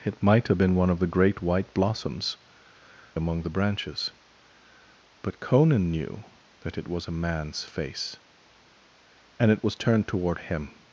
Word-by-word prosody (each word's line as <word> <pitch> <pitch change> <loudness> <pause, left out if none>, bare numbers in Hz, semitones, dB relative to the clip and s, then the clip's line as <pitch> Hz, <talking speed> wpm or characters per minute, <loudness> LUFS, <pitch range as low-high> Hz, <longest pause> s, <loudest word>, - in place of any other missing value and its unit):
It 105 -1 -5
might 105 +4 +6
have 100 - +3
been 95 -1 +4
one 90 0 +4
of 90 -1 +1
the 90 - +2
great 95 +4 +3
white 90 +2 0
blossoms 100 +4 -1 0.8
among 80 0 -2
the 85 - -4
branches. 100 +4 -2 1.1
But - - -6
Conan 125 - +4
knew 80 -1 -5 0.4
that - - -8
it - - -6
was 85 0 -5
a - - -8
man's 80 -2 -3
face. - - -6 1.2
And 115 -3 +6
it 110 - +1
was 110 -1 0
turned 110 -3 +2
toward 90 -4 -1
him. 75 -6 -7
90 Hz, 155 wpm, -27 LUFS, 85-105 Hz, 1.2 s, might